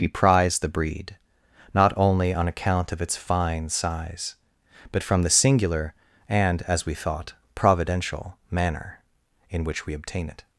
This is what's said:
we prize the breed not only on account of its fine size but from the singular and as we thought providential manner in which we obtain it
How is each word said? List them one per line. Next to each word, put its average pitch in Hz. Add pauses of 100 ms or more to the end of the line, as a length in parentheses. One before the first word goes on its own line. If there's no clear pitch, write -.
we 110
prize 92
the 85
breed 78 (600)
not 98
only 92
on 87
account 90
of 85
its -
fine 82
size 82 (580)
but 95
from 92
the 87
singular 87 (340)
and 95
as 87
we 78
thought 78 (200)
providential 90 (140)
manner 87 (500)
in 85
which 78
we 76
obtain 80
it - (140)